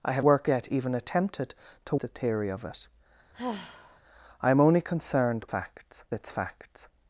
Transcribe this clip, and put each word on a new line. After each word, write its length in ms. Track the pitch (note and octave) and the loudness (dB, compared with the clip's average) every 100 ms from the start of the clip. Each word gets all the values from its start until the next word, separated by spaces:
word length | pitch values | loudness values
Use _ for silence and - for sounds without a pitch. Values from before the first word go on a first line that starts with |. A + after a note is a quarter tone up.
I 100 | - | -2
have 140 | C3 | 2
work 320 | C#3 C#3+ - | 4 4 4
yet 200 | B2+ - | 0 0
even 240 | C3+ B2+ | -4 -2
attempted 600 | B2 - F3 G3 - B2+ - - - | -6 -2 -2 -2 -4 -8 -10 -20 -20
to 100 | - C#3+ | -4 -4
the 80 | A#2+ | -4
theory 420 | - A#2+ A2 G2+ | -4 -2 0 -2
of 160 | F#2+ | -4
it. 220 | G2+ - - _ _ _ _ - B3 G3+ F3+ - - - _ - - - | -8 -12 -18 _ _ _ _ -8 -8 -8 -12 -20 -20 -20 _ -20 -20 -2
I 100 | B2 | 4
am 100 | C3+ | 6
only 200 | D3 E3+ | 6 4
concerned 640 | - E3 - C#3 B2 A2+ - | 2 -4 0 2 2 -2 -4
facts 580 | G2+ F#2+ - _ - - | -6 -6 -18 _ -20 -10
its 180 | A2+ - | -8 -6
facts." 580 | - F#2 _ - - - _ | -6 -8 _ -20 -20 -20 _